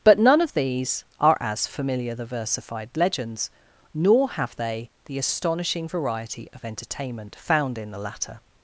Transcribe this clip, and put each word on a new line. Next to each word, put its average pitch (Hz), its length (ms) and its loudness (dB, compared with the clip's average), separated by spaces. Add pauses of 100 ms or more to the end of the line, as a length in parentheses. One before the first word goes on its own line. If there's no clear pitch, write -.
But 214 140 10
none 262 240 8
of 330 120 0
these 127 500 -2 (160)
are 156 200 6
as 110 280 -4
familiar 127 480 -4
the 117 100 -6
versified 117 720 -6
'Legends,' 131 540 -2 (420)
nor 214 380 4
have - 240 -4
they 117 340 -6 (160)
the 135 120 -6
astonishing 165 680 -2
variety 117 680 -4
of - 100 -14
entertainment 113 720 -8
found 139 420 0
in 107 120 -8
the 101 80 -8
latter. 104 420 -8 (240)